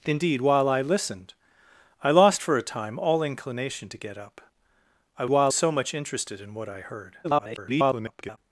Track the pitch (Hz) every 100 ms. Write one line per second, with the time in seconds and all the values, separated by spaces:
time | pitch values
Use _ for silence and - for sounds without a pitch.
0 | - 151 175 135 135 139 135 131 139 196
1 | - 95 92 _ _ _ _ _ _ _
2 | 139 165 202 - - 131 - 123 107 110
3 | 175 160 151 131 - 120 131 - 101 -
4 | 104 101 101 - _ _ _ _ _ _
5 | _ - 127 139 139 - 165 147 123 156
6 | 147 120 - 101 101 110 104 98 - 113
7 | 92 - 170 147 110 113 98 135 135 123
8 | 110 - - 113 _